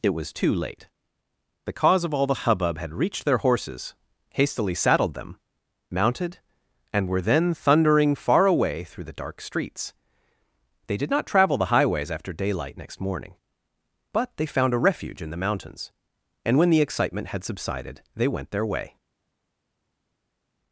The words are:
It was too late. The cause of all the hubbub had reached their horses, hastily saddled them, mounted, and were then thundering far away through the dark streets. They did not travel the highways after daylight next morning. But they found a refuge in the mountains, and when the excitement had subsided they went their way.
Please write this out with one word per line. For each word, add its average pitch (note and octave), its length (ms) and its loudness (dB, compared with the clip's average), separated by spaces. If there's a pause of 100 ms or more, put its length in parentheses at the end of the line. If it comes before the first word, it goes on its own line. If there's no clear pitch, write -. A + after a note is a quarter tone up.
It F#2+ 120 0
was D#2 180 -6
too D#3 200 0
late. D#2+ 340 -6 (760)
The - 80 -4
cause E3+ 300 2
of D#3 100 -4
all C#3 120 2
the C3+ 200 -2
hubbub F2 340 2
had D#2 140 -8
reached C#3 300 -4
their C3+ 140 2
horses, A#2 560 0 (380)
hastily A#2+ 420 0
saddled B2 400 2
them, A#1 240 -12 (540)
mounted, - 480 0 (520)
and G2 160 0
were F#2 140 0
then D#3 320 2
thundering D3+ 640 4
far D#3 320 2
away F#2 360 0
through F2 200 -12
the D2 100 -10
dark C#2+ 280 -10
streets. - 520 -8 (920)
They G2+ 100 -2
did C#3+ 140 -2
not - 160 0
travel F#3+ 300 4
the F#2+ 140 2
highways F#2 400 2
after E2 220 -6
daylight F#2 460 -4
next - 240 -14
morning. F#2 340 -4 (800)
But A#3+ 240 -2
they D#3 100 -2
found C3 260 0
a A#2+ 60 0
refuge A#2+ 420 -2
in D#2+ 100 -8
the E2 60 -6
mountains, F#2+ 540 -6 (540)
and A#2+ 120 2
when E3+ 140 4
the D#3 100 4
excitement G#2+ 460 -2
had F#2 160 -6
subsided C2+ 580 -8 (140)
they A#2+ 140 0
went F#2+ 220 -6
their G#2 140 -2
way. D#2+ 300 -6 (1800)